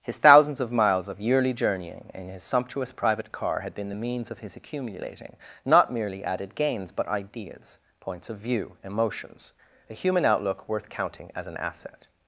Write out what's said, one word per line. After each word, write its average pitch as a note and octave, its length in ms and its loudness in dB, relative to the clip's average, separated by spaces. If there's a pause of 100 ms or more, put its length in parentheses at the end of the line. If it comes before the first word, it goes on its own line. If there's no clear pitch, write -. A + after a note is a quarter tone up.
His - 140 -6
thousands D3 440 10
of A#2 100 -2
miles G2+ 360 4
of F#2+ 120 -8
yearly B2+ 340 2
journeying F#2+ 600 -2
in F#2 140 -10
his F#2 160 -10
sumptuous B2+ 480 -4
private A2 400 -2
car E2+ 300 -2
had F#2 120 -8
been G2+ 160 -6
the G2+ 60 -6
means A#2+ 380 -6
of A2 80 -10
his G#2 180 -12
accumulating - 800 -10 (280)
not D3 280 4
merely G2 320 -4
added F#2+ 300 -4
gains, B2 360 -2
but - 160 -4
ideas, G2 720 -8 (220)
points F2+ 280 -10
of G#2+ 100 -8
view, G#2+ 340 -2 (100)
emotions, - 720 -4 (360)
a A2 40 -12
human F3+ 320 2
outlook G2+ 440 2
worth G#2+ 200 -4
counting F2 460 -8
as F2+ 120 -8
an E2+ 100 -8
asset. - 520 -10 (180)